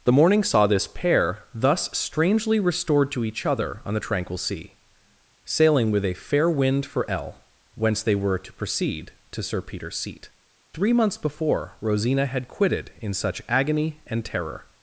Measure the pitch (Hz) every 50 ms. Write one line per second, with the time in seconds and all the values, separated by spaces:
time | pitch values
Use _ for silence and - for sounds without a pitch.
0 | _ 127 127 139 156 180 202 214 202 - - 110 104 101 104 98 - - - -
1 | - 175 160 110 87 82 104 - - _ - 113 117 135 160 180 - - - -
2 | - - - 156 160 180 208 220 220 220 220 220 190 180 160 - - - 151 143
3 | 143 139 - 127 113 110 107 - - 170 139 113 87 73 - - - - 107 107
4 | - - 107 92 90 - 92 90 - - 101 82 - - _ _ _ _ _ _
5 | _ _ _ _ _ _ _ _ _ - - - 160 156 151 135 113 110 104 101
6 | 95 95 90 - - - 143 143 156 175 165 139 135 135 135 139 135 - - 127
7 | - - 98 82 71 78 - - _ _ _ _ _ _ _ 107 110 110 110 -
8 | - 113 104 101 98 98 95 92 - - - - 107 95 - - 185 156 87 78
9 | 71 - - _ _ _ - - 104 - - 95 - - - 87 85 85 - -
10 | - 107 - - - - _ _ _ _ _ _ _ _ - 151 190 226 240 240
11 | 226 208 - - - 147 - - 160 156 117 82 76 - - - - 110 104 104
12 | 107 123 135 135 139 127 127 131 127 - - - 202 180 113 82 - - - -
13 | - 104 95 - - 98 - - - - 117 131 139 147 151 151 151 160 151 -
14 | _ - 117 117 113 - - 95 85 78 - - - _ _ _